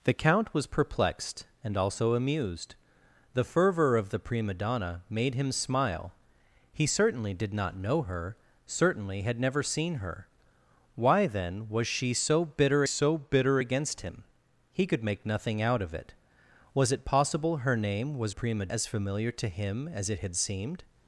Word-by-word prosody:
The 125 - +4
Count 190 - +4
was 150 -5 0
perplexed - - -1 0.2
and 105 -2 -4
also 100 +5 +2
amused. 125 - -2 0.6
The 125 - +3
fervor 165 -5 +4
of 110 -4 0
the - - -2
prima 110 -5 -3
donna 95 -4 -3
made 120 +4 0
him 135 0 0
smile. 130 -9 -1 0.6
He 155 - +1
certainly 125 - +2
did 105 +2 -4
not 95 -3 -3
know 125 - +1
her, 90 - -7 0.3
certainly 100 -2 +1
had 120 +3 -2
never 130 +3 +1
seen 160 +4 -1
her. 90 - -8 0.7
Why 140 - +5
then 100 - -5
was 115 +2 0
she 125 +1 0
so 155 +7 +3
bitter 145 -2 +4
so 145 +3 +3
bitter 135 -2 +3
against 130 +3 -1
him? - - -11 0.5
He 185 - +2
could 165 -10 -1
make 105 -1 -3
nothing 110 +1 -2
out 120 +1 +2
of 85 -3 -6
it. - - -10 0.6
Was 135 -1 +4
it 135 - -1
possible 150 +4 +2
her 130 -2 +1
name 110 +7 -2
was 110 -5 -3
prima 105 0 -3
as 115 +3 -1
familiar 105 +1 -2
to 120 0 -4
him 105 - -5
as 100 0 -3
it 110 -4 -3
had 95 -4 -6
seemed? 105 - -2
120 Hz, 170 wpm, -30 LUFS, 100-140 Hz, 0.7 s, Why